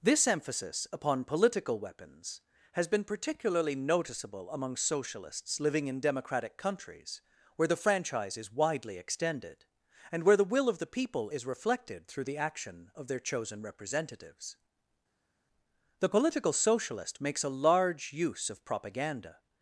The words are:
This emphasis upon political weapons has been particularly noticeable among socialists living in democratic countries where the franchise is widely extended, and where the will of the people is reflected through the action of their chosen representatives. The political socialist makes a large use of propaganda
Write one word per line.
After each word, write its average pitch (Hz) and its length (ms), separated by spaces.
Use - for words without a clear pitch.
This 269 240
emphasis 143 640
upon 135 340
political 165 540
weapons 87 640
has 175 140
been 208 160
particularly 185 720
noticeable 131 760
among 131 260
socialists - 840
living 147 260
in 135 140
democratic 131 580
countries 85 640
where 160 120
the 170 80
franchise 151 600
is 107 160
widely 123 460
extended, 117 680
and 165 120
where 196 140
the 196 120
will 262 180
of 202 120
the 170 80
people 143 420
is 120 180
reflected 131 640
through - 160
the 139 140
action 95 580
of 135 140
their 131 100
chosen 110 420
representatives. 107 960
The 185 80
political 233 440
socialist - 680
makes 143 240
a 135 160
large 175 520
use 143 380
of - 140
propaganda 110 720